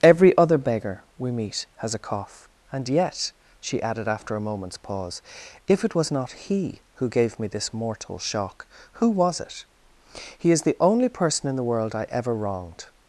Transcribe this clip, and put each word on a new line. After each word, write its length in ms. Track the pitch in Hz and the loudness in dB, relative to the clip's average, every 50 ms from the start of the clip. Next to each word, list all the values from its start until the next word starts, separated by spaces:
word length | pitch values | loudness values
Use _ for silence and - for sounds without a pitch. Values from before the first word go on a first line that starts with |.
| - | 10
Every 320 | 165 170 165 190 180 - | 8 8 10 8 8 8
other 220 | - 170 160 165 | 8 6 6 4
beggar 460 | 143 135 131 117 107 - 104 92 - - _ _ - | 2 2 0 0 0 -2 -6 -8 -8 -14 _ _ -8
we 100 | 131 123 | -6 -4
meet 360 | 120 117 107 101 - - - _ _ | -4 -4 -4 -4 -6 -10 -12 _ _
has 180 | - - 113 107 | -8 -6 -6 -6
a 60 | 104 | -6
cough; 500 | - - 113 101 98 - - - - _ _ _ _ _ | -6 -6 -6 -6 -6 -10 -16 -20 -20 _ _ _ _ _
and 180 | - 135 127 117 | -8 -6 -4 0
yet," 440 | 135 165 180 - - - - - _ _ _ _ _ _ | 0 0 0 0 -4 -6 -8 -8 _ _ _ _ _ _
she 220 | - - - - | -8 -6 -4 -2
added 260 | - 113 110 113 107 | -2 -2 -4 -4 -2
after 280 | 110 107 107 - - 110 | -4 -4 -4 -4 -6 -6
a 60 | 107 | -4
moment's 360 | 104 107 107 101 95 90 - | -4 -4 -6 -6 -8 -10 -12
pause, 440 | - - - 101 98 92 87 - - _ - - - - - - - _ | -14 -10 -8 -6 -6 -6 -8 -10 -14 _ -18 -20 -20 -20 -20 -20 -12 _
"if 180 | - 196 190 - | 0 0 2 2
it 100 | 214 - | -2 0
was 160 | 170 156 - | 0 0 0
not 220 | 151 135 127 - | -2 -4 -4 -6
he 500 | - - - - 196 196 185 110 - - _ _ _ | -12 -18 -6 -4 -4 -2 -2 -6 -8 -12 _ _ _
who 140 | - 127 120 | -4 -4 0
gave 280 | - 123 117 110 - | 2 2 2 2 0
me 100 | - 110 | -6 -8
this 260 | 101 - 104 - - - | -6 -6 -6 -8 -6 -6
mortal 440 | 110 113 113 107 - - - 92 | -6 -6 -6 -6 -8 -10 -14 -12
shock, 480 | 87 - - - 107 98 92 - _ - _ - - - - _ | -10 -8 -4 -4 -4 -4 -4 -8 _ -20 _ -20 -20 -20 -20 _
who 160 | - 226 233 | 0 2 2
was 300 | 214 190 175 180 170 - | 4 4 2 0 0 -4
it? 260 | - - - - - _ _ _ _ _ _ _ _ _ - - - - - | -12 -12 -14 -20 -20 _ _ _ _ _ _ _ _ _ -20 -18 -18 -18 -16
He 140 | _ - 170 | _ 2 4
is 100 | 170 160 | 4 4
the 140 | - 160 135 - | 4 0 2 4
only 280 | 156 185 220 240 254 | 4 4 4 4 2
person 420 | 240 - - 180 156 - - - 139 | 0 0 0 0 0 0 0 -2 -2
in 60 | 131 | -2
the 80 | 131 123 | -2 0
world 300 | 120 117 113 110 110 107 | 0 0 0 0 -2 -2
I 120 | 107 110 - | -6 -6 -4
ever 240 | - 123 117 123 117 | -4 -4 -2 -2 -2
wronged." 520 | 107 107 101 98 92 90 85 76 - - - _ _ _ | -2 -2 -4 -4 -6 -8 -12 -14 -18 -20 -20 _ _ _